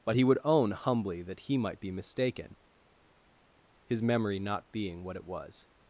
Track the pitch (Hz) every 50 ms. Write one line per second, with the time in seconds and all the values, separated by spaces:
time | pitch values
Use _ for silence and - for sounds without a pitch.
0 | _ 113 113 123 127 127 131 123 - 147 160 156 123 104 95 - - 135 123 120
1 | 101 98 87 87 87 90 92 - - - 139 131 113 95 85 - - 95 92 95
2 | 92 - - - 127 127 123 - 80 - - _ _ _ _ _ _ _ _ _
3 | _ _ _ _ _ _ _ _ _ _ _ _ _ _ _ _ _ _ 123 113
4 | 110 117 117 117 110 101 98 95 98 101 104 92 - _ - 110 104 92 85 87
5 | 90 92 90 90 85 87 92 80 71 - - - - _ _ _ _